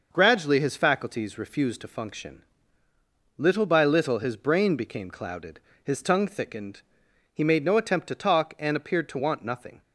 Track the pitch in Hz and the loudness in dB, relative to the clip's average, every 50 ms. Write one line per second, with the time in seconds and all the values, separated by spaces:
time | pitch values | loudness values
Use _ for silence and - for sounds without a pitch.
0 | _ _ _ 165 185 220 247 202 156 143 143 135 151 131 - - - 151 135 - | _ _ _ 4 4 4 4 2 2 2 2 2 2 0 0 2 2 2 2 2
1 | - 113 - 120 107 101 - - 104 - - 151 143 123 107 - - 107 - - | -2 -8 -6 -6 -6 -6 -8 -10 -10 -6 -2 -2 -2 -2 -2 -6 -12 -10 -10 -10
2 | 113 104 - - - 73 67 - _ _ _ _ _ _ _ _ _ _ _ _ | -10 -8 -10 -14 -14 -14 -16 -18 _ _ _ _ _ _ _ _ _ _ _ _
3 | _ _ _ _ _ _ _ - 135 175 185 220 220 170 165 160 151 143 147 170 | _ _ _ _ _ _ _ 0 2 2 2 2 2 4 4 4 6 6 4 2
4 | 156 143 120 104 110 127 110 - - 135 160 185 208 202 165 117 110 - - 107 | 2 2 -2 0 -2 -4 -6 -2 0 0 2 4 4 2 2 0 -4 -8 -8 -10
5 | 95 90 - - - 90 90 87 80 82 78 - _ _ _ _ _ - 139 - | -10 -10 -10 -10 -8 -8 -8 -10 -12 -14 -18 -18 _ _ _ _ _ -6 -6 -4
6 | - - 180 190 208 190 - - 120 - - 110 101 101 98 - _ _ _ _ | 0 0 2 2 2 -2 -4 -8 -8 -8 -8 -12 -12 -12 -14 -18 _ _ _ _
7 | _ _ _ _ _ _ _ - 156 156 160 156 139 170 208 226 220 - 196 165 | _ _ _ _ _ _ _ -2 2 2 2 2 2 2 0 0 2 0 -2 -2
8 | - - 175 _ - 202 175 160 156 - - - 151 151 151 147 - - 185 170 | -2 -6 -10 _ 0 2 2 2 2 -2 -8 -6 -4 -2 -2 -4 -4 -2 -4 -4
9 | 156 - - 139 127 156 151 - - 113 123 - _ - - - _ _ | -4 -4 -6 -4 -2 -2 -2 -4 -4 -6 -6 -6 _ -20 -20 -20 _ _